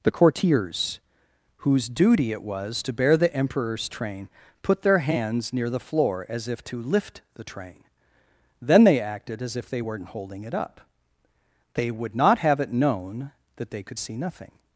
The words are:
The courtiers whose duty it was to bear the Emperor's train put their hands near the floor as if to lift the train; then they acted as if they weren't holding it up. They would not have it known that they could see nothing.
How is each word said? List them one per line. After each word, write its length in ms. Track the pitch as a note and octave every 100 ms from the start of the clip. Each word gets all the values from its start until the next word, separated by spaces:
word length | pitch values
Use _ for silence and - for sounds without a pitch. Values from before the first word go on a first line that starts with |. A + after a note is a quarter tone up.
The 80 | -
courtiers 880 | - E3+ - F#3 C3+ F#2 - - - _ _ _ _ _ _
whose 320 | C#3+ C3+ A#2
duty 420 | A#2+ G3+ A3+ A#2
it 100 | G#2+
was 400 | G#2+ G2 G2+ A#2+
to 100 | -
bear 240 | A#2 C3 D#3
the 160 | E3+
Emperor's 520 | C3+ C3+ C#3+ A2+ A2+ -
train 420 | - A2 G2 G2 _ _ _
put 180 | - F#3+
their 180 | G3+ F#3+
hands 540 | C#3 D#3+ A2 A#2 A2+
near 160 | B2+ A#2+
the 100 | B2
floor 460 | - D#3 B2+ F#2 F2+
as 200 | A#2 A2
if 160 | A#2
to 160 | - B2
lift 400 | A#2+ G3+ - - _
the 80 | -
train; 400 | A2 G2+ F#2 - _ _ _ _ _ _ _ _
then 220 | A#2+ F#3
they 160 | A3 C3+
acted 420 | G#2 G#2 - A2
as 140 | B2
if 140 | A#2 -
they 120 | B2+
weren't 280 | A2 G#2+ F2
holding 360 | G#2+ F#2+ G2
it 120 | A2
up. 260 | F3 - - _ _ _ _ _ _ _ _ _
They 160 | - A#2+
would 240 | A2+ A2+
not 240 | A2 D#3 -
have 220 | D#3+ C#3+
it 100 | C3+
known 600 | A#2+ C#3+ G2+ F#2 A2 C#3 _ _ _
that 140 | A#2+
they 120 | G#2+
could 160 | F#2+ A#2+
see 200 | - A2+
nothing. 340 | F3 - F#2 _ _